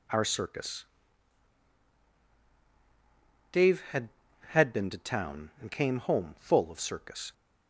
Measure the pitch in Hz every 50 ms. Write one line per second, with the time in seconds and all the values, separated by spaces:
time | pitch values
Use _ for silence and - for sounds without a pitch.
0 | _ _ - 110 107 - - - 98 - - - - - - - - _ _ _
1 | _ _ _ _ _ _ _ _ _ _ _ _ _ _ _ _ _ _ _ _
2 | _ _ _ _ _ _ _ _ _ _ _ _ _ _ _ _ _ _ _ _
3 | _ _ _ _ _ _ _ _ _ _ - 175 180 185 180 175 - - - 139
4 | 117 110 _ _ _ _ _ _ - - - 160 156 123 110 110 98 95 - 90
5 | _ - 127 107 90 76 71 76 78 78 _ - - 107 - - 147 135 127 123
6 | - - 160 110 87 76 - - - - 175 131 85 80 82 - - - 98 80
7 | _ - - - - - _ _ _ _ _ _ _